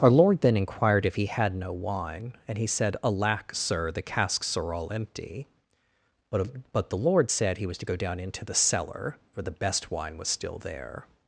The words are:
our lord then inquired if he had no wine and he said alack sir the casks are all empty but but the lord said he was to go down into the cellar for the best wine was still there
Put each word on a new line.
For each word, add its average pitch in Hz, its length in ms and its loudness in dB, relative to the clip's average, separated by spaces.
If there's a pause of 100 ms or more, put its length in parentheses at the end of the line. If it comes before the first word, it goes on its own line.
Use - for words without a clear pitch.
our 131 80 10
lord 170 320 8
then 120 160 6
inquired 101 480 4
if 95 80 2
he 101 140 -2
had 104 280 0
no 92 160 -6
wine 92 640 -6 (140)
and 107 100 -4
he 110 80 0
said 107 380 0
alack 104 480 0
sir 82 400 -2
the 95 100 -6
casks - 560 -2
are 82 160 -2
all 85 200 -4
empty 110 560 -8 (840)
but 104 400 -4
but - 200 -2
the 92 60 0
lord 151 360 2
said 95 280 0
he 104 80 -4
was 87 120 -6
to - 80 -6
go 98 100 -2
down 90 240 -4
into 92 260 -8
the - 120 -6
cellar - 600 -2 (120)
for - 120 -8
the 87 100 -6
best - 400 -2
wine 78 240 -6
was 80 100 -8
still - 320 -4
there 67 480 -10 (220)